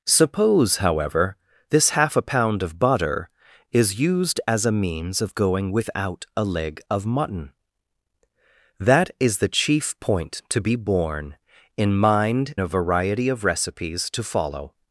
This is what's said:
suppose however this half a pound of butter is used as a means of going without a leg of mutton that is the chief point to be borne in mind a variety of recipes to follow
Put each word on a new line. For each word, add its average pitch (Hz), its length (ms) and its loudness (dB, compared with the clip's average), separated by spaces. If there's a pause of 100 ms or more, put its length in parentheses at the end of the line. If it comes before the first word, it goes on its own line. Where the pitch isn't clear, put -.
suppose 185 720 4
however 82 600 0 (320)
this 151 220 4
half 151 240 2
a 123 60 4
pound 113 420 0
of 82 160 -8
butter 90 500 0 (420)
is 107 280 2
used 180 480 0
as 113 180 0
a 117 60 4
means 92 500 -2
of 104 140 -6
going 95 360 0
without 95 540 -4 (100)
a 107 80 -2
leg 80 460 -4
of 101 160 -2
mutton 110 460 -4 (1300)
that 131 400 4
is 117 180 2
the 104 100 0
chief - 520 -2
point 87 500 -2
to - 100 0
be 110 160 0
borne 82 600 -2 (420)
in 101 180 2
mind 107 640 2
a 92 60 0
variety 92 600 0
of 120 160 -4
recipes 85 680 -4
to - 120 -6
follow 73 520 -4 (160)